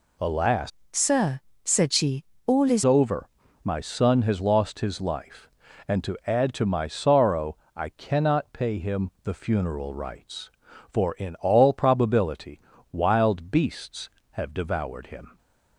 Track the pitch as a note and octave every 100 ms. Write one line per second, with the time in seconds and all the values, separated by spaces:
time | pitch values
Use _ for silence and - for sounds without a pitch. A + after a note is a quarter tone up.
0 | _ _ E2+ D#2 F#2+ A2 C#2+ _ - -
1 | - C#4 F3 C3 _ _ - - D#3 -
2 | D3 C3+ _ - - C4 C#4 A#3 C3 C#3
3 | B2 F2 - _ _ _ G#2 D#2 - -
4 | B2 B2+ A2 F#2+ G2 G#2+ G#2 - G#2+ F#2
5 | F#2 D2 - - - _ _ - - G2+
6 | - F2+ - A#2 C3+ - G#2 F2 D#2+ -
7 | C#3+ C#3+ A2+ E2 D#2 - _ - D#2+ _
8 | - C#3+ D3+ D3 - - A#2+ G#2 F#2+ G2
9 | F#2+ _ - F2+ - G#2+ F2 D2 C#2 C#2
10 | C2+ - _ - - _ _ - - A#2
11 | F2+ - F#2+ D#2+ F#2 A2 C#3 C3+ C3+ B2+
12 | A#2 A#2 E2+ D2 - C#2+ _ - _ E2
13 | F2+ A2+ A2 F2+ F2 D3 C#3+ - - -
14 | - _ _ - D#2 E2 E2 F2 C#2 B1+
15 | D2 C2 D2 _ _ _ _